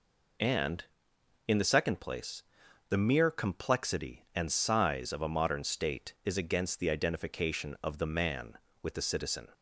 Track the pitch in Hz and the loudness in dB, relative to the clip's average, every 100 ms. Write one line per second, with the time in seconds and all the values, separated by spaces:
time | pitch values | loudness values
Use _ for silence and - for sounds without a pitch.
0 | _ _ _ _ 113 117 71 90 - _ | _ _ _ _ 2 2 0 -4 -8 _
1 | _ _ _ _ - 104 98 135 151 98 | _ _ _ _ 2 2 6 4 4 -4
2 | - 64 - - _ _ - - _ 98 | -4 -6 -8 -12 _ _ -20 -20 _ 2
3 | 107 143 165 - 104 85 - 127 - 85 | 4 4 4 2 -4 -2 2 2 2 -4
4 | 67 60 _ - 82 - - 110 90 67 | -4 -10 _ -4 -2 -2 2 4 2 0
5 | 67 71 78 80 80 73 - - 80 67 | -4 -4 -2 2 2 0 -4 -2 -2 -2
6 | - - - 92 82 90 90 - 85 76 | -10 -6 -4 -2 0 -2 -2 -2 0 2
7 | 85 82 - - 82 - 73 - 80 76 | 0 -2 -6 -2 -2 -2 -6 -6 -6 -2
8 | 80 80 85 65 57 - _ _ - - | -2 0 0 -2 -8 -16 _ _ -6 -4
9 | - 76 71 - 55 _ | -4 -4 -4 -6 -8 _